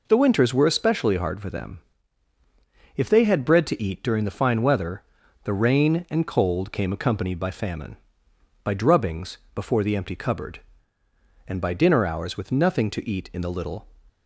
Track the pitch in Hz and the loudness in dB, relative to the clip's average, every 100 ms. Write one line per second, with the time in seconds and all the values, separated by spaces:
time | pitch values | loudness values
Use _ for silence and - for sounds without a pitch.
0 | _ 226 277 208 123 127 156 - 226 226 | _ 4 6 4 4 4 2 2 -2 0
1 | 113 92 85 92 95 73 52 - _ _ | 0 0 -2 -4 -8 -8 -10 -16 _ _
2 | _ _ _ _ _ _ _ _ - - | _ _ _ _ _ _ _ _ -12 -6
3 | 131 226 220 175 127 170 147 - 101 90 | 2 4 4 2 4 4 4 -4 -4 -4
4 | - 110 104 - 131 113 123 123 85 92 | -2 0 -2 0 0 2 2 0 -2 -8
5 | _ _ _ _ - 98 113 139 151 165 | _ _ _ _ -4 0 2 4 2 0
6 | 175 156 160 - 92 87 95 - 95 98 | -2 -2 0 0 2 0 -4 -4 -4 -2
7 | 127 104 92 87 92 - 101 82 71 - | -2 0 -2 -4 -6 -6 -6 -6 -10 -16
8 | _ _ _ _ _ _ - 98 117 170 | _ _ _ _ _ _ -6 0 2 2
9 | 95 82 90 - _ - - 117 104 101 | 2 -6 -10 -16 _ -10 -2 0 0 -2
10 | 90 90 - 85 - - - _ _ _ | -4 -6 -4 -4 -8 -14 -20 _ _ _
11 | _ _ _ _ - 92 87 90 180 147 | _ _ _ _ -8 -4 -4 2 4 4
12 | 90 82 90 - - 131 180 175 107 - | 2 -2 -6 -8 -4 0 0 0 -2 -4
13 | - 95 - - 90 90 82 87 - - | -4 -6 -6 -6 -6 -4 -6 -8 -12 -20
14 | _ _ | _ _